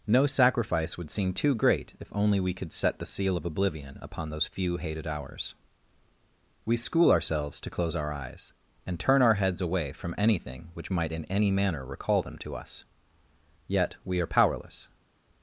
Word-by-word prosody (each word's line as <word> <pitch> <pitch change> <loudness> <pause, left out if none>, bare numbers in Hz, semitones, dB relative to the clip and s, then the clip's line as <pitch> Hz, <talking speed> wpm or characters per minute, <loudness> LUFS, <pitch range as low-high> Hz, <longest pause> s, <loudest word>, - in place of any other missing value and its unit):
No 125 +6 +5
sacrifice 120 - +3
would 85 -4 -7
seem 95 -3 +2
too 145 +8 +2
great 115 - +1
if - - -12
only 100 -1 +2
we 90 -1 -1
could 90 -3 -4
set - - +5
the - - -7
seal 95 -2 +5
of 85 - -8
oblivion 80 -5 -3
upon 80 -1 -7
those 75 +1 0
few 90 -2 -3
hated 80 -2 -6
hours. 75 -4 -6 1.1
We 115 +2 +1
school 145 +9 +5
ourselves 75 -3 +1
to - - -6
close 85 -1 -1
our 75 -3 -3
eyes, 70 -4 -6 0.3
and 90 -2 -5
turn 135 +9 +4
our 115 -3 +6
heads 95 -2 0
away 85 -5 -2
from 85 0 -7
anything 85 - -1
which 85 +3 -9
might 85 -3 -1
in 80 -1 -5
any 100 +1 +1
manner 95 -8 0
recall 70 +1 -1
them - - -11
to - - -8
us. - - -8 0.8
Yet - - 0
we 90 -1 -2
are 85 - -1
powerless. - - +1
90 Hz, 185 wpm, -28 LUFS, 80-100 Hz, 1.1 s, our